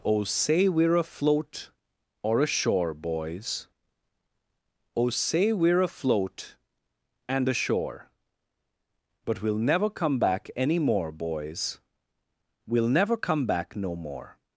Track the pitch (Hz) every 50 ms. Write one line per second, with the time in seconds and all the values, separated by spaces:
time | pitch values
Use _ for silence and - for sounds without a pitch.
0 | - 107 107 107 104 - - - - - 156 175 202 190 170 160 165 165 170 175
1 | 160 - - - 143 151 151 147 156 _ - - - - _ _ _ _ _ _
2 | _ _ _ _ - 110 113 123 147 143 - - - 120 104 92 87 82 76 76
3 | 80 85 82 80 78 80 85 95 113 - - - - _ _ _ _ _ _ _
4 | _ _ _ _ _ _ _ _ _ _ _ _ _ _ _ _ _ _ _ 117
5 | 123 123 117 - - - - 170 196 220 220 190 165 170 175 180 185 170 - -
6 | - 131 117 104 95 95 _ - - - - _ _ _ _ _ _ _ _ _
7 | _ _ _ _ _ - 135 135 131 131 123 - - - 117 95 80 69 58 -
8 | - _ _ _ _ _ _ _ _ _ _ _ _ _ _ _ _ _ _ _
9 | _ _ _ _ _ - 110 95 104 110 107 110 113 131 160 180 202 214 208 -
10 | 180 151 143 123 113 95 92 98 _ - - - 131 139 165 175 156 131 110 98
11 | 85 80 76 73 82 82 80 78 76 76 82 - - - - - _ _ _ _
12 | _ _ _ _ _ _ _ _ _ _ _ _ _ 110 113 120 117 117 127 165
13 | 196 196 233 220 - - 156 151 135 107 92 87 85 _ - 104 98 92 85 85
14 | 82 76 69 64 62 - - _ _ _ _